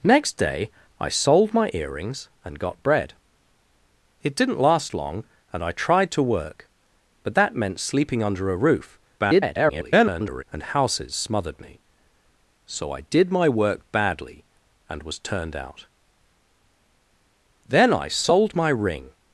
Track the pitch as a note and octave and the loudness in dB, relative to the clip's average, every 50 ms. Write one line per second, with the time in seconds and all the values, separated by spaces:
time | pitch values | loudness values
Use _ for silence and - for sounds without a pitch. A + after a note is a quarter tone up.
0 | - A3+ B3+ D4+ D4 - - - - D2 C2+ D2+ G2+ - _ _ _ _ _ _ | 6 6 6 6 4 -2 -2 -2 -2 -2 0 -4 -6 -6 _ _ _ _ _ _
1 | - D2 - - - C#3 D3 F3+ A3 G#3+ A3 A3+ A3 - - E2+ D2+ C#2 C#2 D2 | -6 -4 -4 0 4 4 6 6 4 4 2 0 0 0 -4 -6 -6 -6 -6 -8
2 | F2 A2 C3+ - - _ _ _ _ F2+ D2 C#2+ F#2 F2 - _ _ C3+ D3+ C3 | -8 -8 -8 -10 -14 _ _ _ _ -14 -8 -6 -6 -6 -6 _ _ 0 2 2
3 | C#2+ - - _ _ _ _ _ _ _ _ _ _ _ _ _ _ _ _ _ | 0 -6 -14 _ _ _ _ _ _ _ _ _ _ _ _ _ _ _ _ _
4 | _ _ _ _ - D3 C#3 - C4 C4 - - B2+ D3+ E3 D#3 - - - F2 | _ _ _ _ -8 -6 0 0 0 0 2 4 4 4 4 4 0 -4 -6 -6
5 | C#2+ C#2+ D#2+ G#2 - _ _ _ _ _ - E2+ E2+ E2+ F2 - - - E3+ F#3 | -6 -6 -6 -8 -10 _ _ _ _ _ -8 -4 -4 -4 -4 -4 0 2 4 2
6 | G3 - - D#3 C#3 A#2+ A2 F2 D2 D#2 - - - _ _ _ _ _ _ _ | 2 2 0 0 0 0 0 -2 -4 -8 -14 -18 -20 _ _ _ _ _ _ _
7 | _ _ _ _ _ G#2+ A2 F#3+ G#3 - - - G#2+ F#2+ F2+ - - - - C#3 | _ _ _ _ _ -2 2 2 2 2 0 -2 -2 -2 -4 -6 -6 -2 0 -2
8 | D3+ - C3 A#2 G#2+ G#2 G2+ F2+ F#2+ G2 F#2 F2 A#2+ E3 C3+ - - - - _ | 0 0 -2 -2 0 0 -2 -2 -2 -2 -2 2 2 2 2 2 -2 -12 -20 _
9 | _ _ _ _ G#2 G2+ G2+ G3 E3+ - - - - - - D#2+ - - - G3+ | _ _ _ _ 0 2 4 2 2 0 -2 0 0 0 0 -2 -4 2 4 4
10 | - - F2+ E2 G#2+ - B1+ B1+ C2+ _ - D#2 - - - C#3+ C3+ A#2 - - | 4 4 0 -2 -4 -6 -6 -8 -10 _ -10 -10 -8 -4 0 0 0 0 -2 -6
11 | - - - - - - A2 G#2 F2 D#2 C2+ - - - - - _ _ _ _ | -6 -8 -8 -10 -6 -2 -4 -4 -4 -4 -10 -12 -20 -20 -20 -20 _ _ _ _
12 | _ _ _ _ _ _ _ _ _ _ _ _ _ - - - D#2+ C#2+ C#2 C2+ | _ _ _ _ _ _ _ _ _ _ _ _ _ -14 -10 -8 -8 -8 -8 -10
13 | D2 _ - D#3 F#3 F3 F#3+ F#3 F3 D3+ B2 G#2+ G#2 G#2 G2 - _ _ - G#2+ | -8 _ 2 2 2 2 2 2 2 2 2 2 0 0 0 -4 _ _ -2 0
14 | G#2 G2 E2+ D#2+ - - - - _ _ _ _ _ _ _ _ _ _ D#2 D2 | 0 0 -2 -4 -10 -16 -16 -20 _ _ _ _ _ _ _ _ _ _ -12 -12
15 | D2 D#2+ D2+ - - - G#2+ F#2 E2 D#2+ D2+ D2 C2 B1+ - - - _ _ _ | -10 -12 -12 -10 -8 -6 -6 -6 -6 -6 -8 -10 -12 -12 -16 -20 -20 _ _ _
16 | _ _ _ _ _ _ _ _ _ _ _ _ _ _ _ _ _ _ _ _ | _ _ _ _ _ _ _ _ _ _ _ _ _ _ _ _ _ _ _ _
17 | _ _ _ _ _ _ _ _ _ _ _ _ _ - A2+ E3 A#3+ B3 E3+ F2+ | _ _ _ _ _ _ _ _ _ _ _ _ _ 2 4 4 6 6 4 0
18 | C#2+ - - - - - E3 F#3+ A3 G3+ - E3+ E3 D#3 C#3 A2+ G#2 F#2 D#2+ C2+ | 0 -4 -4 -2 2 4 4 4 4 2 0 0 0 0 0 0 0 -2 -2 -4
19 | C2 C2 _ _ _ _ | -10 -16 _ _ _ _